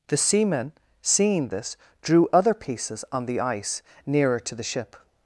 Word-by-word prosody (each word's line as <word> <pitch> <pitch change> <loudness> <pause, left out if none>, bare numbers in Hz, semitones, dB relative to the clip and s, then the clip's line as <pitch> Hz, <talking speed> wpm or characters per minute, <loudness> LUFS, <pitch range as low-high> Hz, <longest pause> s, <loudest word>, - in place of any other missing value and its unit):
The 145 - 0
seamen, 180 -5 +2 0.3
seeing 200 - +3
this, 95 +4 -7 0.2
drew 170 +2 +5
other 190 +5 +5
pieces 110 - -7
on 130 -2 -4
the 125 -1 -3
ice 120 -5 -3 0.2
nearer 140 -4 +2
to - - -8
the - - -9
ship. - - -6
140 Hz, 160 wpm, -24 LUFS, 120-175 Hz, 0.3 s, drew